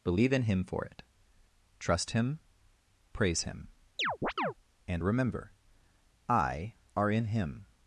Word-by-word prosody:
Believe 110 +10 +4
in 130 -2 +5
Him 95 -5 +2
for - - -4
it; - - -16 0.8
trust 85 +1 +1
Him, 125 +7 +1 0.7
praise 85 -6 +2
Him. - - -10 1.2
And 85 -2 -3
remember 110 +1 0 0.8
i 75 - +2 0.2
are 105 +1 +4
in 110 +2 +2
Him. 100 - -3
105 Hz, 115 wpm, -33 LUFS, 90-115 Hz, 1.2 s, in